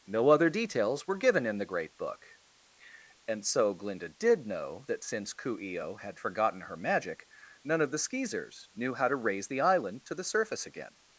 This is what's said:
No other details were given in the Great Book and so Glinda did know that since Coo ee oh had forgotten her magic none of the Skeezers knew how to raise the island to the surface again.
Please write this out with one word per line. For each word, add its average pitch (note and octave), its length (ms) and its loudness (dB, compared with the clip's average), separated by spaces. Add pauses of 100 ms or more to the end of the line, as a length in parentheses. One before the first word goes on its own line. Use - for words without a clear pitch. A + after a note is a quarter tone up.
No A2 240 4
other D3+ 200 8
details C#3+ 580 0
were F#3+ 100 -2
given F#3+ 280 4
in G#2 120 0
the G2+ 80 -2
Great F2 320 -4
Book - 280 -6 (1000)
and G#2+ 180 -4
so G#2+ 280 4
Glinda F2+ 360 -8
did A3 360 2
know E2+ 420 -6
that - 160 -4
since G#2 300 -6
Coo - 260 -4
ee F#2 200 -6
oh E2 180 -6
had G2 220 -12
forgotten F#2+ 420 0
her E2+ 160 -10
magic G2 500 -2 (360)
none D#3+ 180 2
of C3+ 100 2
the D3+ 60 -2
Skeezers C3 760 -4
knew B2 200 -2
how B2+ 140 2
to C#3 80 4
raise G2+ 320 0
the C3 140 -2
island C#3+ 440 2
to D#3+ 100 -6
the F3+ 80 -8
surface G#3+ 420 -2
again. - 320 -12 (200)